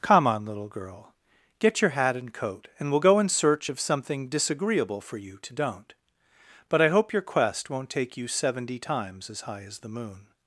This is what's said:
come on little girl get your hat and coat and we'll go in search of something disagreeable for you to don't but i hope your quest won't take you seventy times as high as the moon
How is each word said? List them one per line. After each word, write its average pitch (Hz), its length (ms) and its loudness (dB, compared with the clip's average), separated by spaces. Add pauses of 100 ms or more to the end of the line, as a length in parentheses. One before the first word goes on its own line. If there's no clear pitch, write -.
come 180 240 6
on 110 200 0
little 104 220 -8
girl 95 460 -14 (460)
get 214 200 2
your 190 120 4
hat 131 240 2
and 127 180 -10
coat 98 340 -8 (120)
and 147 100 -4
we'll 143 100 4
go 196 200 8
in 202 80 2
search 151 420 2
of 131 120 -8
something 139 480 -2
disagreeable 143 720 -2
for - 180 -10
you 95 240 -12
to - 100 -16
don't 120 400 -6 (760)
but 160 120 2
i 160 80 8
hope 214 240 4
your 202 100 0
quest - 460 0
won't 135 220 -8
take 127 260 -4
you 120 120 -8
seventy 123 500 -2
times 98 500 -6
as 107 140 -12
high 101 200 -10
as 101 180 -16
the 113 80 -14
moon 107 400 -12 (180)